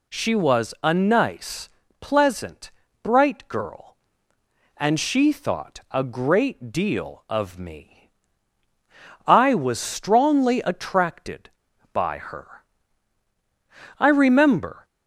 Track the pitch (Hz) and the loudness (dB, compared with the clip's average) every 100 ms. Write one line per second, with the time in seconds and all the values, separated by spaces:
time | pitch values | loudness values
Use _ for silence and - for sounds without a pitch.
0 | _ - - 226 156 120 110 - 156 175 | _ -6 -2 0 2 2 0 -4 0 2
1 | 196 226 131 85 - - - _ _ _ | 2 2 0 -4 -16 -16 -18 _ _ _
2 | - 285 285 214 92 78 - _ _ _ | -2 2 2 -2 -12 -14 -20 _ _ _
3 | - 247 285 - - 110 104 - - _ | 0 2 2 -2 -8 -8 -8 -14 -20 _
4 | _ _ _ _ _ _ _ _ 147 156 | _ _ _ _ _ _ _ _ -2 0
5 | - 254 294 285 - 82 - - _ 131 | -2 0 0 0 -6 -6 -8 -20 _ -6
6 | 131 120 131 185 269 - 120 156 208 110 | -4 -4 0 2 0 -8 -8 -4 -2 -4
7 | 78 73 _ 110 98 90 87 78 65 _ | -6 -16 _ -4 -4 -10 -14 -14 -20 _
8 | _ _ _ _ _ _ _ _ _ _ | _ _ _ _ _ _ _ _ _ _
9 | - - - 190 269 220 127 117 - - | -20 -12 4 4 4 0 -2 -4 -8 -10
10 | - 226 294 285 254 247 - 175 - 190 | 2 2 4 2 2 0 -4 -8 -2 -2
11 | 175 - - 76 - _ _ _ _ 101 | -2 -6 -14 -14 -18 _ _ _ _ -4
12 | 85 73 - 73 - - _ _ _ _ | -4 -6 -12 -16 -16 -20 _ _ _ _
13 | _ _ _ _ _ _ _ - - _ | _ _ _ _ _ _ _ -20 -20 _
14 | 285 285 269 254 302 185 95 - _ _ | 2 4 6 6 4 2 -2 -14 _ _